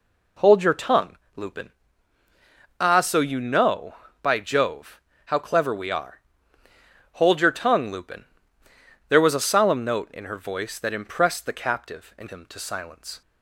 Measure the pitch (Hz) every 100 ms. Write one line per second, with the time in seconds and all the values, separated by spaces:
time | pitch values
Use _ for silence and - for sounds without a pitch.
0 | _ _ _ _ 196 208 180 151 - 247
1 | 90 - _ - 101 95 85 _ _ _
2 | _ _ _ _ _ _ _ _ 175 180
3 | 175 165 143 135 123 147 233 101 90 -
4 | - _ 143 120 101 139 113 71 - -
5 | _ _ - 147 - 170 139 101 92 90
6 | 65 - _ _ _ _ _ _ _ _
7 | _ - 170 165 165 - 240 226 113 95
8 | - - _ _ _ _ _ _ _ _
9 | _ 147 160 139 - 202 208 135 117 113
10 | - - 98 101 98 95 110 - 110 107
11 | 104 - 175 - - - 127 120 - 80
12 | - - 107 92 82 101 - 98 85 80
13 | - - _ _